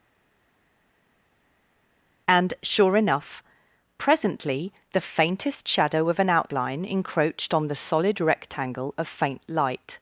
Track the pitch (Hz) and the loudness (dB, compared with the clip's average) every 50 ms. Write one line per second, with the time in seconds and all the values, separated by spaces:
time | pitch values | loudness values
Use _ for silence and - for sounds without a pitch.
0 | _ _ _ _ _ _ _ _ _ _ _ _ _ _ _ _ _ _ _ _ | _ _ _ _ _ _ _ _ _ _ _ _ _ _ _ _ _ _ _ _
1 | _ _ _ _ _ _ _ _ _ _ _ _ _ _ _ _ _ _ _ _ | _ _ _ _ _ _ _ _ _ _ _ _ _ _ _ _ _ _ _ _
2 | _ _ _ _ _ - 185 180 180 180 - _ - - - - 202 185 190 214 | _ _ _ _ _ 4 4 4 4 2 -4 _ -6 -2 4 4 4 6 4 2
3 | 220 180 139 147 - - - - _ _ _ _ _ _ _ _ _ _ _ - | 4 2 0 0 -2 -10 -20 -20 _ _ _ _ _ _ _ _ _ _ _ -4
4 | - 269 311 311 - 196 147 - - 151 131 139 165 202 _ _ _ _ - 185 | 2 2 2 4 2 -2 -4 -2 -4 -4 -4 -4 -6 -8 _ _ _ _ -4 -4
5 | - - - - 160 170 185 190 - 285 269 - - - - - 156 151 - 160 | -4 0 0 0 2 2 0 -2 -4 -6 -6 -4 -2 0 2 2 2 2 2 0
6 | 160 165 170 185 190 190 175 165 - - 147 135 123 127 135 151 185 - 190 190 | 2 2 2 2 2 2 2 2 0 0 -4 -4 -2 -2 -4 -6 -6 -4 -4 -4
7 | 180 - - 170 151 165 - - - - 175 160 156 147 147 - - - 165 160 | -4 -2 0 0 0 0 0 -4 -2 0 0 0 0 0 -2 -4 -2 0 0 2
8 | 170 202 214 - 170 156 - - - _ - - 135 127 120 131 131 139 - - | 2 0 0 0 2 0 0 0 -2 _ -8 -6 -6 -6 -6 -6 -8 -8 -6 -8
9 | 139 - - - 160 139 131 - _ - 160 160 143 131 131 - _ - - - | -8 -8 -4 -2 -2 -2 -2 -8 _ -4 -2 0 0 0 -2 -6 _ -18 -18 -16